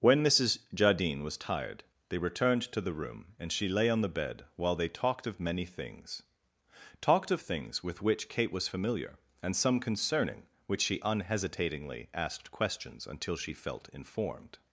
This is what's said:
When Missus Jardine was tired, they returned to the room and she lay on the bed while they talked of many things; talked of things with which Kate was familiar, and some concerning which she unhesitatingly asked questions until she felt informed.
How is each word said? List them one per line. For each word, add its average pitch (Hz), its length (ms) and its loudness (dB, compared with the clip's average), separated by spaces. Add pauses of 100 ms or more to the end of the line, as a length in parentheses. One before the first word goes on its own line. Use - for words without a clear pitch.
When 135 220 8
Missus 139 340 4 (160)
Jardine 87 500 4
was 76 140 -4
tired, 64 460 -4 (260)
they 92 80 -2
returned 120 540 2
to 110 100 0
the 90 100 -2
room 73 480 -8
and 85 120 -4
she 101 180 0
lay 104 180 4
on 113 140 4
the 104 80 2
bed 73 360 -4 (100)
while 87 200 2
they 85 120 0
talked - 400 -2
of 104 120 -6
many 87 240 -2
things; - 600 -10 (760)
talked 175 280 2
of 175 100 2
things 73 480 -6
with 90 200 -6
which 107 260 2
Kate 117 220 0
was 92 180 -4
familiar, 98 540 -2 (200)
and 95 160 -2
some 127 220 2
concerning 113 680 -2 (200)
which 98 160 -2
she - 220 0
unhesitatingly 87 1080 -2
asked - 380 -6
questions - 560 -4
until 80 300 -4
she 76 180 -8
felt - 360 -8
informed. - 680 -8 (140)